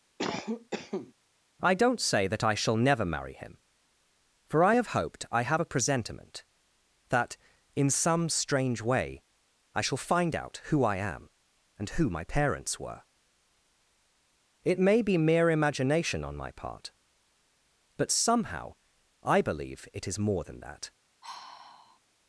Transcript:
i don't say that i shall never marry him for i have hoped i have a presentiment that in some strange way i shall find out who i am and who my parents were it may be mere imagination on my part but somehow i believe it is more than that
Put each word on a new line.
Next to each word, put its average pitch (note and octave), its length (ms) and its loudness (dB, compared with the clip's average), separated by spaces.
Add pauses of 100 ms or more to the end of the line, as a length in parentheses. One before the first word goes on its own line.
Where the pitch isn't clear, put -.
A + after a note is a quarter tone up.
(1600)
i F#3 120 4
don't A#3 260 4
say G2+ 260 2
that F#2 160 -2
i A2 120 2
shall A2+ 220 0
never A#2 280 4
marry C#2 300 -4
him - 240 -18 (880)
for D#3 180 4
i G#3+ 120 6
have A#3 240 0
hoped - 300 -4
i A#2+ 140 0
have D3+ 180 0
a E3+ 120 -4
presentiment - 760 -2 (640)
that - 300 0 (360)
in C#3 140 2
some E3 400 2
strange B2+ 540 0
way G2+ 400 -2 (520)
i G#2+ 60 0
shall - 320 -2
find E3+ 220 2
out C2 300 -8
who C#3 200 2
i G2+ 120 2
am F2+ 340 -6 (480)
and G2+ 100 -6
who B2+ 220 0
my E2 140 -4
parents A#2 540 -2
were A#1 240 -12 (1600)
it F3+ 140 2
may G3+ 220 6
be G3 160 2
mere E3 320 4
imagination D3 760 0
on C#2+ 120 -8
my C2+ 140 -8
part - 400 -14 (1040)
but - 140 -2
somehow F#2 640 0 (480)
i E3 180 4
believe C#2+ 540 -6
it - 120 -8
is F#2 120 -6
more G2+ 260 0
than B1 160 -14
that - 300 -14 (1400)